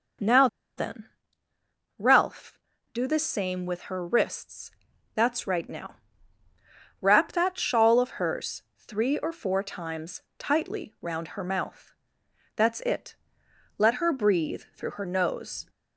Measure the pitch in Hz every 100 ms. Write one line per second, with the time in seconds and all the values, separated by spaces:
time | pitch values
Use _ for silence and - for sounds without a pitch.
0 | _ _ 202 254 269 _ _ - - -
1 | 214 _ _ _ _ _ _ _ _ _
2 | 214 254 - - - _ _ _ _ 233
3 | 247 302 - - 185 180 180 175 - 185
4 | 175 240 180 - - - - _ _ _
5 | _ - 240 - - 180 170 160 - -
6 | _ _ - _ _ _ _ - - _
7 | 190 208 320 349 370 - - 240 226 240
8 | 247 - 170 - - - _ _ - 208
9 | 247 294 330 330 190 190 196 - 165 160
10 | 160 - _ _ - 311 - 120 - _
11 | 170 165 165 - 180 190 - - _ _
12 | _ _ _ _ _ - 226 - - -
13 | - - _ _ _ _ _ - 214 247
14 | 339 262 208 180 151 - - _ 143 -
15 | 180 185 180 - - - - _ _